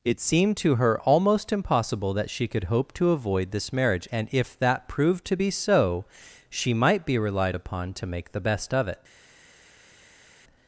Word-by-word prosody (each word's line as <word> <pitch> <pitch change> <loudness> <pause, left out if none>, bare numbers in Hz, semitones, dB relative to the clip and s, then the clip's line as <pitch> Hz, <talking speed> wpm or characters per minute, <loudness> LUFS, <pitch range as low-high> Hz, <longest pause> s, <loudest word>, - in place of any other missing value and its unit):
It 120 0 0
seemed 195 +6 +3
to 155 -6 +3
her 115 -2 +3
almost 200 +10 +3
impossible 115 - -1
that 105 +1 -3
she 120 - -3
could 90 - -4
hope 115 +7 -1
to 175 -1 +2
avoid 95 - -1
this 105 +4 -5
marriage, 120 -10 +1
and 110 -2 -3
if 130 -2 -1
that 125 0 +1
proved 175 +5 0
to 190 - -1
be 195 +1 0
so, 180 - +2 0.4
she 125 - -1
might 160 - +3
be 135 -5 0
relied 95 -4 -1
upon 90 +1 -7
to - - -8
make 85 -1 -9
the 105 - -5
best 105 +3 -2
of 130 -1 +1
it. - - -7
120 Hz, 180 wpm, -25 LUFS, -, 0.4 s, seemed